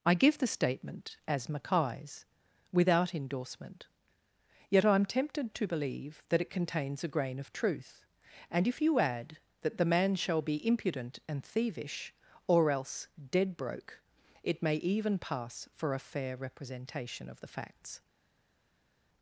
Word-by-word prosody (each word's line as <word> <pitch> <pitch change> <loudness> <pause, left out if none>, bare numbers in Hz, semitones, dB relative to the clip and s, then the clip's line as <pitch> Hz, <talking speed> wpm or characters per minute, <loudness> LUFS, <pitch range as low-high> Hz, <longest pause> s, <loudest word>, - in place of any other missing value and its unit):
I 175 +2 +7
give 295 - +7
the 260 - +3
statement 130 - -2
as 140 -5 -1
Mackay's, 145 -3 -1 0.5
without 180 0 +5
endorsement; 135 -4 -7 0.8
yet 195 -1 +7
I 210 -2 +8
am 195 +1 +5
tempted 260 +2 -1
to 210 - -1
believe 150 -2 -4
that 170 0 +4
it 175 - -4
contains 160 -6 -2
a - - 0
grain 135 -4 -2
of 140 - -10
truth; - - -2 0.5
and 175 +4 +3
if 250 +5 -1
you 310 -2 +5
add 135 - +1 0.2
that 155 - -2
the 175 - +4
man 180 +3 +4
shall 165 -3 +1
be 150 +2 -2
impudent 180 - 0
and 145 -4 -4
thievish, 165 -11 -3 0.3
or 170 -4 +7
else 135 -1 -4 0.2
dead 185 +2 +2
broke, 130 -7 -8 0.4
it 170 -1 -2
may 155 -1 +3
even 200 +4 +1
pass 120 -7 -6
for 155 -4 -2
a 135 - -2
fair 135 -2 -5
representation 125 - -8
of 65 - -14
the - - -12
facts. - - -10
160 Hz, 150 wpm, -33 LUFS, 135-190 Hz, 0.8 s, I